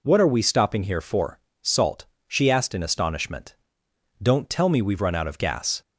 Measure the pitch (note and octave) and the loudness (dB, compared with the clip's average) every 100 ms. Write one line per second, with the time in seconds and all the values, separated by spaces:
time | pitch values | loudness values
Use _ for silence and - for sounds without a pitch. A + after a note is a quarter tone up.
0 | C3+ G3+ F3 B2 - B2+ G#2 A2 G2 F2 | 4 4 4 4 2 2 2 0 -2 -4
1 | - G#2 D#2+ - _ _ - - F#2+ - | -2 -2 -2 -6 _ _ -4 0 0 -2
2 | - _ _ - C3+ C3 - F#2+ E2 - | -20 _ _ 0 2 2 -2 -6 -4 -2
3 | E2 D#2+ - B1 - _ _ _ _ _ | -2 -4 -8 -10 -14 _ _ _ _ _
4 | _ _ G2+ C3+ - - F3+ D3 G2+ F#2 | _ _ 0 0 -2 0 2 2 0 0
5 | F#2+ E2+ D#2 D2 F2 A#1 - - _ | 0 -2 -4 -4 -4 -4 -6 -8 _